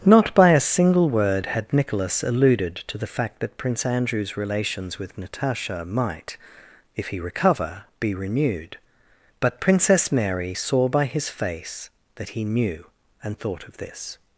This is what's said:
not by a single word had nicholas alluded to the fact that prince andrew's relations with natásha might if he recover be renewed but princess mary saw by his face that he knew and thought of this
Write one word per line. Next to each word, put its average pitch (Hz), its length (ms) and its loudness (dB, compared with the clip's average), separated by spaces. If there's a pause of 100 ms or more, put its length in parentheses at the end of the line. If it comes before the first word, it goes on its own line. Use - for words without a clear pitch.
not 214 300 8
by 180 180 8
a 151 80 8
single 180 520 4
word 98 340 2
had - 260 -6
nicholas 104 520 0
alluded 120 520 2 (120)
to - 100 -10
the 107 80 -4
fact - 340 -6
that - 200 -6
prince 123 260 -4
andrew's 120 500 -2
relations 101 640 -4
with 95 180 -10
natásha 98 680 -6
might 95 520 -6 (580)
if - 140 -8
he 95 100 -8
recover 87 640 -2 (160)
be 104 160 0
renewed 98 600 -4 (640)
but - 220 0
princess 190 500 4
mary 92 440 -2
saw 127 340 0
by 143 180 2
his 143 240 -4
face - 600 -8 (260)
that 104 140 -10
he 110 160 -6
knew 104 400 -2 (400)
and 104 120 -6
thought - 280 -8
of - 140 -20
this - 400 -14 (200)